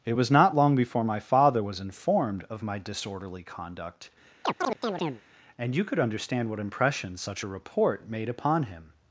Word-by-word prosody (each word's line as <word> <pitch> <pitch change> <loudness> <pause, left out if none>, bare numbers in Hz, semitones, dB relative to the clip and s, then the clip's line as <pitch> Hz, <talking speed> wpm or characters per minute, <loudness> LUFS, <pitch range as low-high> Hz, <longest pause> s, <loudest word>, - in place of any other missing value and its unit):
"It 115 - -1
was 125 0 +2
not 150 +4 +8
long 145 -1 +6
before 120 -2 +1
my 105 -1 -1
father 130 +2 +5
was 100 -2 -6
informed 100 - -1
of 110 0 -10
my 100 -2 -5
disorderly 100 -2 -9
conduct, 85 -1 -13 1.5
and 120 +1 -4
you 195 - +2
could - - -4
understand 115 +1 -1
what 110 0 -6
impression 105 -1 -1
such 100 +3 -7
a - - -6
report 100 - -2
made 110 +1 -6
upon 150 +6 0
him. 85 - -12
110 Hz, 165 wpm, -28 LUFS, 100-130 Hz, 1.5 s, not